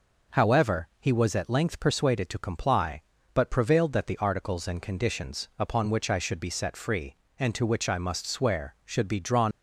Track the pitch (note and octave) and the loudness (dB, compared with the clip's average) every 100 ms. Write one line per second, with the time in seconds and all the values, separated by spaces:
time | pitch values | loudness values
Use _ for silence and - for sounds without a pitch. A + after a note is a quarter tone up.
0 | _ _ _ - A2 C3 A2+ E2+ D#2+ _ | _ _ _ 2 6 6 4 0 -4 _
1 | C#3 A#2 A2+ G2 F2 B2 E3+ - D#3 - | 0 2 2 0 0 0 0 0 -2 2
2 | C#3 A2+ F#2 - - F2 C3+ A#2 E2 D2 | 0 0 -2 -6 -6 -4 2 2 0 -6
3 | _ _ _ - B2 - A2+ D#3+ E3 A#2 | _ _ _ 0 2 0 4 4 4 0
4 | - F#2+ G2+ F#2 - F2+ F#2 F2 - F#2 | -2 -2 0 0 -4 -4 -4 -6 -6 -2
5 | - - C2+ - - - G#2 A#2 G#2+ A2 | -2 -2 -8 -10 -12 -6 -2 0 0 0
6 | - F#2+ - F2 F2+ - G2 - - G2+ | 0 -2 -2 -4 -6 -4 -6 -6 -4 -4
7 | C#2 _ _ _ C3 - A2+ A2+ - F#2 | -4 _ _ _ -2 0 0 0 0 -2
8 | F2+ - - - B2+ F2 C#2+ _ - - | -2 -4 -6 -2 0 0 -6 _ -6 -4
9 | G2 G2+ E2+ A#2+ A2 - | -2 -4 0 2 2 0